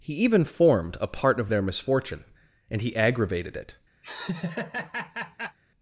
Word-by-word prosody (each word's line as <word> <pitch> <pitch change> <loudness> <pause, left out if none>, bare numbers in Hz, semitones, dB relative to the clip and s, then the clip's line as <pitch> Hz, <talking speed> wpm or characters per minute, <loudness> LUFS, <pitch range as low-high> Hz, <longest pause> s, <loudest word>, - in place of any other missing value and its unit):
He 150 - -7
even 215 -5 +5
formed 110 - +4
a - - -3
part 135 -2 +2
of 115 -2 -2
their 105 -2 +2
misfortune, 130 +8 -1 0.5
and 110 -2 -3
he 120 -1 -4
aggravated 110 -6 +1
it. - - -12
115 Hz, 125 wpm, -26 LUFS, 100-135 Hz, 0.5 s, even